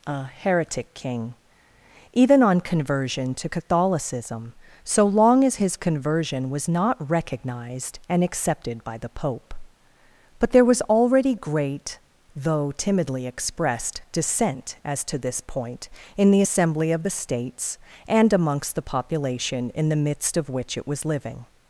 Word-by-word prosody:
a 140 -2 -5
heretic 155 - -2
king, 120 -2 -7 0.8
even 255 +3 +7
on 190 -6 +5
conversion 135 -6 -2
to 165 - -6
Catholicism, 155 - -2 0.3
so 210 - +4
long 220 +6 +6
as 260 -3 +3
his 195 -4 0
conversion 150 -5 -2
was 140 0 -4
not 180 +9 +1
recognized 130 -6 -5
and 175 0 +3
accepted 150 -10 -3
by 115 -1 -9
the - - -11
pope; - - -7 0.9
but 235 - +1
there 250 -1 +9
was 245 -1 +5
already 250 +4 +4
great, 150 -7 -4 0.4
though 145 -1 -1
timidly 145 -10 -1
expressed, 125 0 -3
dissent 135 -5 -1
as 145 -2 -3
to 150 - -4
this 125 -1 -4
point 125 -2 -9 0.3
in 200 0 +6
the 200 0 +6
assembly 165 -5 +2
of 165 -1 -1
the 200 - -2
states 125 -8 -4 0.3
and 220 -1 +5
amongst 155 -5 0
the 160 - -3
population 130 -3 -3
in 155 0 0
the 155 - +1
midst 150 +2 0
of 155 -5 -1
which 130 -2 -5
it - - -8
was 145 +1 -5
living. 140 -4 -5
150 Hz, 145 wpm, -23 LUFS, 130-180 Hz, 0.9 s, there